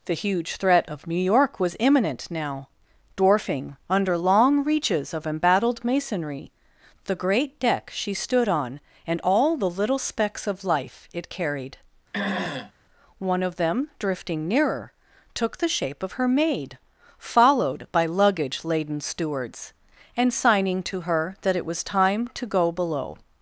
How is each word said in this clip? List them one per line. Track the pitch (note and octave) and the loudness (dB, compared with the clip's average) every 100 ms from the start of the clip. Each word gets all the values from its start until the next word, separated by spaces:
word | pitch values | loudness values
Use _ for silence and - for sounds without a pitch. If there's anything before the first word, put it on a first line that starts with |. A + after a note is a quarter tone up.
The | - | -2
huge | E3+ G#3 F#3 E3 | -2 0 -2 -4
threat | - F#3+ F3 - | -2 4 4 4
of | D3 | -10
New | E3+ E3+ | -4 -2
York | F#3 A3+ C#4 - | 2 4 2 0
was | F3+ - | -2 2
imminent | B3+ C#4+ F3+ B2 - | 4 4 2 -4 -6
now, | E3 D3 C#3 C3+ _ _ _ _ | -6 -6 -8 -12 _ _ _ _
dwarfing, | - F#3+ G#3 - C#3+ C#3+ C#3 - | 2 4 4 2 -4 -6 -14 -2
under | F#3+ F#3 E3+ | 0 2 0
long | F#3 G3+ B3+ C#4+ | 4 4 6 4
reaches | C#4+ D4+ - E3 C#3 | 2 0 0 -2 -2
of | D#3+ D#3 | -6 -4
embattled | D#3 F3+ F#3+ A#3 A#3 | 0 4 4 2 -2
masonry, | A#3+ C4+ - F#3+ D#3 C#3 - _ _ _ - _ | -2 -2 -2 -4 -4 -8 -12 _ _ _ -20 _
the | - | -6
great | F3+ F3+ G#3 C#4 _ | -4 0 0 -2 _
deck | B3 C#3 - | 0 0 -4
she | - - | -8 -6
stood | G3 - B3 A3+ | -6 0 0 2
on | D#3+ B2 C#3 _ _ | 0 -2 -8 _ _
and | - E3+ | -6 -2
all | F3+ G3 D4 D#4+ | 2 4 2 2
the | F#3 | -2
little | F3+ G#3+ C4+ | -2 -2 -2
specks | - - G#3 - G#3+ | -4 -2 -4 -2 -6
of | F#3 | -4
life | F#3+ D3+ A#2+ - - | -2 -2 -2 -16 -12
it | E3+ E3+ | -12 -10
carried. | - D#3+ C#3+ C3 - - _ _ G3+ G3+ F3+ E3 C#3 - _ _ _ _ _ | -4 -4 -4 -8 -14 -20 _ _ -6 -4 -4 -6 -8 -12 _ _ _ _ _
One | F#3 F3+ | -2 0
of | F#3 F3 | -2 0
them, | E3 G3+ D4 _ | 0 0 -4 _
drifting | G3 F#3 - D#3+ D#3 | -4 -2 -4 -4 0
nearer, | A#3+ D4 C3 A2 _ _ _ _ | 2 2 -2 -8 _ _ _ _
took | - A3+ - | -4 -4 -2
the | E4+ | -4
shape | - C#3 D3 | -2 -4 -4
of | F#3+ | -8
her | - B3+ | -2 0
maid, | C4 D#4+ G#3+ C3+ - _ _ - _ | 2 2 -2 -6 -12 _ _ -20 _
followed | - - B3 C#4 D3+ C#3+ - | 0 6 6 6 0 -2 -2
by | E3+ E3 | 0 0
luggage | F3+ G3+ F3 C3+ - | 4 4 4 -4 -4
laden | E3 D#3+ D3+ D3+ | -2 -2 -2 -4
stewards, | - - D#3+ C#3 A#2+ - - _ _ - - - | -6 -4 -2 -2 -4 -10 -20 _ _ -20 -10 0
and | B3 | 0
signing | - B3 G3+ F#3+ F#3 | 2 4 4 2 -2
to | F3+ F#3 | -4 -6
her | E3+ D#3+ E3 G3 | 0 0 -2 -2
that | G3 F#3 | 0 0
it | - | -2
was | E3+ | -6
time | - G3 F#3+ G#3 A#3+ | -2 2 2 2 -4
to | - A3+ | -8 -2
go | G3 E3+ | 2 2
below. | E3+ E3+ D3 - D#2 _ _ | 0 -4 -4 -6 -12 _ _